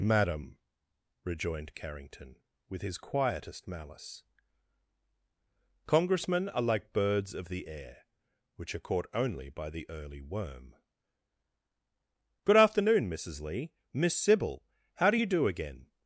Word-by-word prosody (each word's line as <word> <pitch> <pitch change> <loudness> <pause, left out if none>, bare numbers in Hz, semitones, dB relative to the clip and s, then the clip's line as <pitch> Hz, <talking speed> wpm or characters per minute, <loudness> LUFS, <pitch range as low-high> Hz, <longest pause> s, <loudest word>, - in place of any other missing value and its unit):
"Madam," 100 -7 +1 0.7
rejoined 80 -3 -5
Carrington, 75 -4 -13 0.3
with 95 - -7
his 95 -3 -5
quietest 135 +3 -3
malice, 80 -4 -12 1.6
"Congressmen 180 +3 +2
are 125 - -2
like 110 -2 -1
birds 100 -1 +1
of 90 -1 -9
the 90 0 -7
air, 75 -2 -14 0.5
which - - -8
are - - -6
caught - - -3
only 65 +1 -3
by 75 +2 -8
the 80 0 -9
early 75 -3 -12
worm." 70 - -9 1.7
"Good 205 - +8
afternoon, 215 - +7
Missus 80 -2 -8
Lee. 125 - -6 0.2
Miss 170 +6 +2
Sybil, 210 0 +3 0.3
how 205 - +6
do 235 - +2
you 230 0 +4
do 180 -7 +2
again? 70 -8 -5
95 Hz, 125 wpm, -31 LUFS, -, 1.7 s, Good